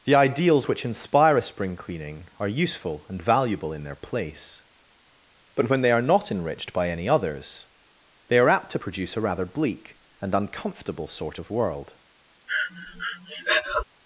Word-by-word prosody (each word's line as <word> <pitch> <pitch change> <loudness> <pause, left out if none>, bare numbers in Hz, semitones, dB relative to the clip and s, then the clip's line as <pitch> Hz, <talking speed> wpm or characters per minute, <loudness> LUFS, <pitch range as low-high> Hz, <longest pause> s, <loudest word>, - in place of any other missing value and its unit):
The 145 - +5
ideals 140 +1 +5
which - - -1
inspire 145 +6 +5
a - - +3
spring 95 -3 -2
cleaning 80 -1 -11
are 100 - -2
useful 105 - -1
and 95 -1 -9
valuable 105 -5 +1
in 75 -1 -9
their 70 -1 -10
place, - - -5 0.9
but 120 - 0
when 135 -1 +3
they 125 -1 +5
are 115 0 +5
not 200 +11 +3
enriched 85 -5 -4
by 90 -1 0
any 85 0 -5
others - - 0 0.6
they 120 - +5
are 125 - +7
apt - - +3
to - - -2
produce 95 +3 -3
a - - -1
rather 95 -4 -1
bleak 90 - -5 0.2
and 100 0 -4
uncomfortable 100 +1 -4
sort - - -3
of - - -12
world. 70 -1 -3
100 Hz, 155 wpm, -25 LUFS, 85-130 Hz, 0.9 s, are